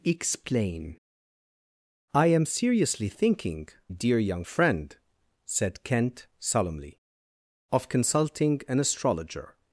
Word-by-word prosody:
"Explain." 95 - -2 1.1
"I 145 +3 +5
am 165 -2 +5
seriously 180 - +1
thinking, 95 - -1 0.2
dear 115 +6 +1
young 95 -5 -2
friend," 75 -3 0 0.5
said - - -2
Kent 125 +1 -1
solemnly, 85 - -2 0.7
"of - - +1
consulting 150 +3 +1
an 130 0 +1
astrologer." 85 - -2
120 Hz, 95 wpm, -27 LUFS, -, 1.1 s, I